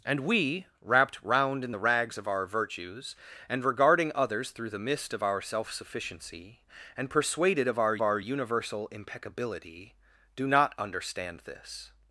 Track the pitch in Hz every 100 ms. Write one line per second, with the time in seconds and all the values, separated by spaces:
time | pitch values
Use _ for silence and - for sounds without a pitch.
0 | - 139 139 226 139 175 - _ - 127
1 | 135 - 101 131 135 135 127 107 113 120
2 | 117 110 104 98 92 110 107 - 90 107
3 | - - - - - 127 127 123 143 170
4 | 160 - 127 107 131 - 113 101 113 147
5 | - 110 101 98 - 110 110 - - 120
6 | - 90 - 82 92 120 _ - - -
7 | 131 156 143 - 185 170 127 117 110 107
8 | 107 104 101 139 117 117 - 107 107 107
9 | 101 - 110 95 120 90 85 82 98 _
10 | _ _ _ - 135 139 143 - 104 101
11 | - - 90 85 - - - - - _
12 | _